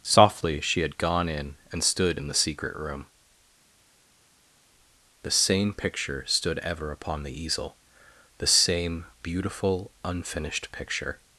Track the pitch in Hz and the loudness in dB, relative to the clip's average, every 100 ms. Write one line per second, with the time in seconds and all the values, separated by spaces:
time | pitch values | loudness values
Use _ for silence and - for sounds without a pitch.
0 | - - 107 - 85 71 - 87 78 - | 8 8 8 6 -2 -2 0 0 0 0
1 | 85 87 85 73 71 71 - 85 - - | 0 2 0 -4 -6 -12 -10 -2 0 2
2 | 90 78 71 - - 76 - - 78 69 | 0 0 -2 0 0 -2 -8 -6 -8 -8
3 | - _ _ _ _ _ _ _ _ _ | -12 _ _ _ _ _ _ _ _ _
4 | _ _ _ _ _ _ _ _ _ _ | _ _ _ _ _ _ _ _ _ _
5 | _ _ - - - 98 101 - 82 - | _ _ 0 2 4 4 2 0 -4 -4
6 | - 69 - - 87 76 85 82 76 73 | -6 -6 -2 0 0 -2 -4 -6 -6 -8
7 | - 76 71 69 80 - - - _ - | -6 -6 -6 -8 -4 -4 -6 -12 _ -20
8 | - - - _ - - - 87 85 82 | -20 -20 -20 _ 4 4 4 2 0 -4
9 | 85 - - 87 101 - 98 92 101 _ | -8 -10 -4 -2 -2 0 0 0 -4 _
10 | 92 90 - - 76 - - - - - | -6 -4 -4 -6 -4 -6 -8 -10 -6 -6
11 | - - _ | -6 -8 _